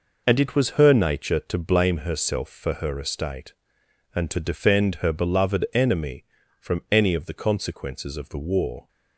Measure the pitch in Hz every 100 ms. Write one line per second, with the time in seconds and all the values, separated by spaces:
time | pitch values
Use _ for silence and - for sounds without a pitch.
0 | _ _ - 123 139 147 127 - 147 131
1 | 82 73 - 80 - 90 82 90 90 82
2 | 78 80 - 65 67 - 80 76 78 69
3 | 71 - 76 67 - _ _ _ _ _
4 | _ - 85 - 80 82 107 101 101 -
5 | 87 80 87 95 95 98 - 120 131 87
6 | 76 65 _ _ _ _ - 87 _ 107
7 | 104 82 - - 107 104 - - 69 65
8 | 73 73 71 73 78 95 73 62 _ _
9 | _